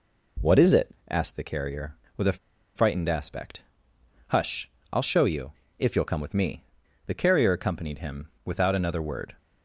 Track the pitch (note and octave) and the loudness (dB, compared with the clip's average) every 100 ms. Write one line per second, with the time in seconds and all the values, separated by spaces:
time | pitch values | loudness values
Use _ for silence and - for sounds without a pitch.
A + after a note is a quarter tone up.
0 | _ _ _ - D2+ F#2 F3+ A#2 - - | _ _ _ -2 4 6 8 6 2 -12
1 | - E2+ D#2+ - - D2 C#2 C#2+ C#2+ - | -6 -2 -2 -6 -8 -6 -6 -6 -10 -12
2 | _ - G2 F#2 _ _ _ - A2+ F2+ | _ -2 -2 -2 _ _ _ 0 0 2
3 | E2 D#2+ - - - - _ _ _ _ | -2 -2 -4 -8 -14 -18 _ _ _ _
4 | _ _ _ A2 - - - _ _ - | _ _ _ -2 0 -6 -10 _ _ -4
5 | - F3+ A#2+ D2+ C2 - _ _ B2+ - | 0 0 0 -2 -8 -16 _ _ -2 0
6 | D2+ D#2 D2 G2 F2+ - _ _ _ _ | -2 -4 -2 -2 -2 -4 _ _ _ _
7 | - - F3+ F3+ A2 F2 G2+ D#2+ D#2+ C#2+ | -8 -2 2 4 4 2 -2 -4 -6 -6
8 | D2+ C#2 D2 _ - F2 F#2+ F#2+ F2 E2 | -8 -8 -12 _ -8 0 2 2 0 -2
9 | D2+ A#1+ G1+ - _ _ | -4 -6 -8 -14 _ _